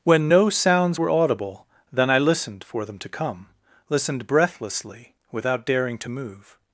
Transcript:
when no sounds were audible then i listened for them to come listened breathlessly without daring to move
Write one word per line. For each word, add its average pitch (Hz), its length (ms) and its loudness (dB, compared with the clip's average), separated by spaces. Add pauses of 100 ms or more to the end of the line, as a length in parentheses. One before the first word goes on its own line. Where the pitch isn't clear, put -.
when 160 260 4
no 185 220 6
sounds 180 520 2
were 165 120 -2
audible 113 580 0 (240)
then 127 180 0
i 131 100 4
listened 143 460 0
for 107 200 -8
them 101 140 -14
to 101 100 -14
come 101 380 -8 (420)
listened 135 380 -2
breathlessly 120 840 -2 (180)
without 123 340 -4
daring 127 340 -2
to - 100 -10
move 117 480 -12 (160)